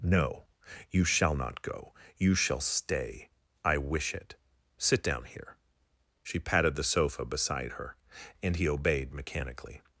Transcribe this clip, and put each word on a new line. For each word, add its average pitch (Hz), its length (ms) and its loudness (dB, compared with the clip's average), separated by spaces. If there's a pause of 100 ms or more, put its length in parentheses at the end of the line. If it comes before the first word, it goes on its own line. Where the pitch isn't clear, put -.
"No, 85 440 2 (440)
you 92 160 4
shall 78 300 4
not 64 260 -4
go. - 320 -10 (240)
You 92 180 6
shall 65 260 0
stay. - 680 -4 (340)
I 76 140 2
wish 73 360 -2
it. - 220 -10 (420)
Sit - 260 2
down 64 220 -2
here." - 320 -16 (680)
She - 160 -4
patted 80 360 2
the 71 80 -2
sofa 71 420 0
beside 64 480 -4
her, - 220 -10 (460)
and 90 140 0
he 82 140 2
obeyed 71 440 0
mechanically. 65 680 -8 (180)